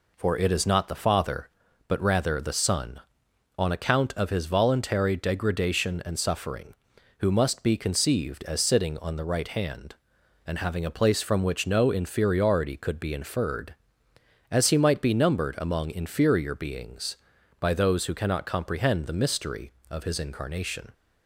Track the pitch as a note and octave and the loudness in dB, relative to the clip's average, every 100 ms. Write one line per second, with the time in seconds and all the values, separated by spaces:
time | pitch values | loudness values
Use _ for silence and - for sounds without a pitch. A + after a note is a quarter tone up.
0 | _ _ F2+ E2+ F#2 F2 F#2+ G2 - - | _ _ 0 2 2 2 2 2 0 -2
1 | A2+ G2+ - - - _ _ _ _ F2+ | 2 2 2 -6 -10 _ _ _ _ 0
2 | G2 F#2+ E2 D2+ D2+ - - F2 A#1+ C2 | 2 2 2 -2 -2 -2 0 0 -4 -12
3 | _ _ _ _ _ - F#2 F2 - C3 | _ _ _ _ _ -2 -2 0 2 2
4 | C3+ - G2+ F#2+ D#2+ F#2+ A#2 B2+ - G2+ | 2 -2 0 0 2 4 4 2 0 0
5 | G2 F#2 - F#2+ A2 F#2+ F2+ F2 F#2 F2 | 2 0 -2 0 0 0 0 0 -2 -4
6 | - E2 - E2 - B1+ - - _ _ | -6 -2 -2 -2 -6 -10 -12 -20 _ _
7 | _ _ G2 G2 C3 - A#2 A2 G2 F2+ | _ _ 2 4 2 2 0 0 0 0
8 | - A#2+ C2+ C#2 - D#2 - A#2+ E2+ D2+ | 2 2 0 -8 -6 -2 2 2 2 -4
9 | D#2+ D#2+ D#2+ E2+ D2+ A2+ F2 B1 - - | -4 -4 -2 -2 -2 -4 -4 -6 -14 -20
10 | _ _ _ _ - E2 F2+ E2+ E2 - | _ _ _ _ -8 -4 -2 -2 -4 2
11 | A2 G#2+ - G2+ F#2 F2 F#2 G#2 B2+ F#2+ | 4 4 0 2 2 0 0 2 2 2
12 | F2 - G#2 F2+ G#2+ F#2 D2 C2+ - D#2 | -2 0 2 4 4 2 0 -4 -6 -4
13 | D#2+ D2 C#2 - F#2 A#1+ - - _ _ | -4 -6 -6 -4 -4 -4 -10 -20 _ _
14 | _ _ _ _ _ A#2+ - D3+ D3+ C#3+ | _ _ _ _ _ 0 4 4 4 4
15 | B2+ A2 E3+ A2+ D2 - E2+ E2 D#2 F2 | 2 4 4 2 -2 -4 -2 -2 -2 -4
16 | E2 - D3+ G2+ C#2+ C#2+ D2+ C2 A1+ A#1 | -4 2 4 4 0 -6 -6 -8 -12 -10
17 | - - _ _ _ _ E2+ F2 G2 F2+ | -10 -10 _ _ _ _ 0 4 4 2
18 | - E2+ G#2 F#2 - F#2 E2+ E2 C3 F#2 | -2 -2 0 -2 -2 -4 -4 -2 0 0
19 | D2+ E2+ C#3 - D#2 A1+ D2 _ _ D#2+ | -2 -2 -2 -2 -6 -8 -10 _ _ -8
20 | F2+ E2 D2 - C#2 F2 F2+ - - _ | -6 -6 -6 -8 -8 -6 -6 -8 -12 _
21 | _ _ | _ _